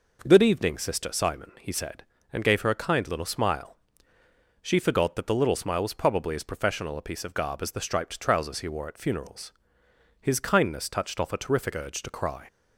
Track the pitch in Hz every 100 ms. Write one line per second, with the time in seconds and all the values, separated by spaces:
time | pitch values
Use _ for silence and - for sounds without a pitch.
0 | _ _ 127 190 226 190 87 78 - -
1 | - - 87 73 - - - 90 85 -
2 | - _ _ - 110 104 113 110 - 156
3 | 87 82 87 - 104 76 - - _ _
4 | _ _ _ _ _ _ - 180 - 120
5 | 85 - - 113 135 82 98 87 104 -
6 | 156 98 82 76 - - 104 - 82 73
7 | - 82 87 - 73 73 87 101 - 87
8 | 85 - - 92 76 - 82 78 76 -
9 | 147 87 67 - - _ _ _ _ _
10 | _ _ - 131 - 196 110 71 - -
11 | - - 85 101 - 135 - 82 71 -
12 | - - 85 65 - _ _